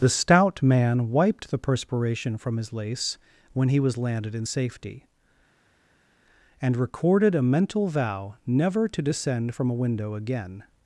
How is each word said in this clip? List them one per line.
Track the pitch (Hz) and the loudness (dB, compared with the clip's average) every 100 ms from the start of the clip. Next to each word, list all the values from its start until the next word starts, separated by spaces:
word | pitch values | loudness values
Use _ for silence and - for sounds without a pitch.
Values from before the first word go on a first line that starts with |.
The | 131 | 2
stout | - - 175 196 - | 2 4 6 6 2
man | 135 127 120 120 113 | 4 4 4 2 2
wiped | 127 190 - - | 2 2 0 -6
the | 139 | -4
perspiration | - 127 - 123 117 117 127 110 | -2 -2 -2 -2 -2 -2 -4 -4
from | 127 113 | -4 -4
his | 107 | -6
lace | 113 104 123 - - _ _ _ | -8 -8 -6 -6 -8 _ _ _
when | 131 131 | 0 2
he | 139 | 4
was | 135 117 | 2 0
landed | 123 113 107 | -2 -2 -4
in | 113 | -6
safety, | 113 143 123 - 101 - _ _ _ _ _ _ _ _ _ _ _ _ _ _ _ _ | -4 -4 -4 -6 -14 -14 _ _ _ _ _ _ _ _ _ _ _ _ _ _ _ _
and | 131 123 | 0 0
recorded | 123 - 165 196 208 | -2 0 2 4 4
a | 170 | 4
mental | 123 143 190 214 196 | 2 2 2 0 -2
vow | 151 117 98 98 - - | -2 -2 -6 -10 -12 -2
never | 123 175 202 220 | 2 2 0 -2
to | - | -2
descend | 143 131 147 120 117 | -4 -2 -2 -2 -4
from | - 127 | -2 -2
a | |
window | 120 123 110 107 | 0 -2 -2 -4
again. | 107 107 127 92 95 - _ | -6 -6 -6 -6 -14 -18 _